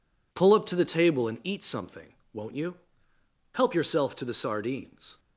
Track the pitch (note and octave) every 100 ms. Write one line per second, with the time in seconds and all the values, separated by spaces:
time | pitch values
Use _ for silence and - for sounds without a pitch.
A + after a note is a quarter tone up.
0 | _ _ _ - F#3+ G#3 - F3 E3+ E3
1 | E3+ C#3 A2+ A2+ F3+ G3 - A2+ F2 -
2 | D#2 _ _ A2 A2 C3+ E3+ F3 _ _
3 | _ _ _ _ _ - C4 E3+ C#3+ D#3+
4 | C3+ - B2 A2+ C3 G#2+ A2+ C3 - -
5 | - - _